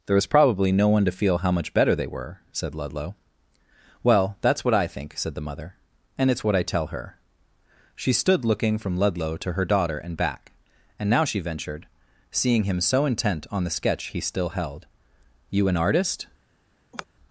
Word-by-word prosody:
"There 100 - +2
was 100 +1 +4
probably 110 -11 +5
no 100 +2 +4
one 105 -1 +4
to 90 - +2
feel 90 -1 +1
how 90 0 0
much 85 -3 -2
better - - +4
they - - -4
were," - - -9
said - - -4
Ludlow. 75 -3 -7 0.9
"Well, 100 0 +4
that's - - +2
what - - +3
I - - +3
think," 70 +2 -11
said - - -4
the - - -7
mother, 75 +4 -9 0.4
"and 130 -1 +3
it's 125 - -2
what 105 -2 +2
I 90 - +3
tell - - -2
her." - - -10 0.8
She 130 - 0
stood 185 +2 +3
looking 110 -1 +1
from 95 -5 -4
Ludlow 85 -5 0
to 90 +2 -5
her 95 +2 0
daughter 85 -7 +1
and 85 +1 -9
back, - - -3 0.4
and 105 -1 -2
now 120 +8 +5
she 125 -10 0
ventured, 80 -3 -7 0.5
seeing 120 -4 +3
him 95 -2 -1
so 130 +10 +3
intent 105 - -1
on 100 -3 -1
the 85 - -3
sketch 80 - -1
he - - -6
still 90 -2 -2
held, 80 -6 -6 0.6
"You 100 0 +2
an 90 - +2
artist?" 160 - +1
95 Hz, 190 wpm, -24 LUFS, 85-110 Hz, 0.9 s, probably